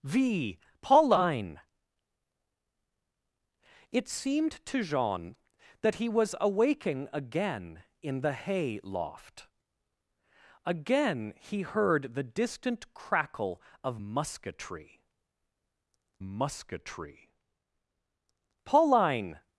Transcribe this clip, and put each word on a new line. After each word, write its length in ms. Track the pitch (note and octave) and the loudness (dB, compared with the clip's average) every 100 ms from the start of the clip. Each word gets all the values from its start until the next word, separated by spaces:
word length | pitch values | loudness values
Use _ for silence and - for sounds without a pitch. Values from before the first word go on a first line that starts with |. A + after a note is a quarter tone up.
V 540 | C#3 G#3+ B3+ G3 A#2 F2+ _ _ | 0 2 2 2 -2 -6 _ _
"Pauline!" 760 | - C#4+ D4 F#3+ F3 C3+ F#2 D2 _ _ _ _ _ _ _ _ _ _ _ _ _ _ _ _ _ _ _ _ _ - _ | 8 8 8 6 6 0 -4 -10 _ _ _ _ _ _ _ _ _ _ _ _ _ _ _ _ _ _ _ _ _ -20 _
It 180 | B3+ - | -4 -2
seemed 560 | - C4+ D4 D#4+ - | -6 -2 0 0 -4
to 160 | - C4+ | -4 -4
Jean 540 | F3+ C#3+ A2+ F2+ E2+ - _ _ - - | 0 0 0 -2 -6 -14 _ _ -20 -2
that 140 | G#3+ | -2
he 140 | - A#3 | 0 0
was 240 | A3 G#3+ - | 2 0 0
awaking 680 | G3+ G3 C4 D4 F#3+ C3+ C#3+ | 0 2 2 2 -2 -4 -6
again 720 | D3+ B2+ D3+ G3+ A#2+ F2 E2 - _ | -8 -4 -4 -2 -4 -8 -16 -20 _
in 200 | D3+ C3+ | -6 -2
the 120 | C#3+ | -2
hay 460 | C3+ - F#3+ C#3+ G#2+ | -2 -4 -2 -2 -4
loft. 680 | G2 F#2+ D#2 - - - - _ _ _ _ _ _ _ _ _ - - | -6 -4 -4 -8 -16 -20 -20 _ _ _ _ _ _ _ _ _ -20 -10
Again 680 | - F3 D3 C4+ C#4 C3+ G#2+ - | -6 -4 0 2 2 -2 -6 -10
he 240 | - G#3 | -8 -6
heard 540 | F#3 A3 G3+ D#3 C3+ | -2 0 2 2 0
the 80 | A#2+ | -6
distant 720 | B2+ G3 A#3+ - B3+ A#3 - | -4 -2 -2 -2 -4 -4 -8
crackle 680 | - - F3+ C#3+ - G2 F2 - - | -18 -2 0 0 -4 -4 -4 -14 -8
of 180 | C3 A#2 | -6 -6
musketry 1040 | G#2 B2 D#3 - G2 - - E2 D2+ _ _ _ _ _ _ _ _ _ _ _ _ _ | -4 -4 -4 -8 -12 -12 -12 -12 -14 _ _ _ _ _ _ _ _ _ _ _ _ _
musketry. 1120 | F#2+ G2+ C#3+ - - - - - D2+ - _ _ _ _ _ _ _ _ _ _ _ _ _ _ | -12 -4 -4 -6 -12 -12 -10 -12 -14 -16 _ _ _ _ _ _ _ _ _ _ _ _ _ _
"Pauline!" 760 | - C#4+ D#4+ B3 F3 B2 F#2+ D2+ _ | 4 6 8 6 6 2 -4 -10 _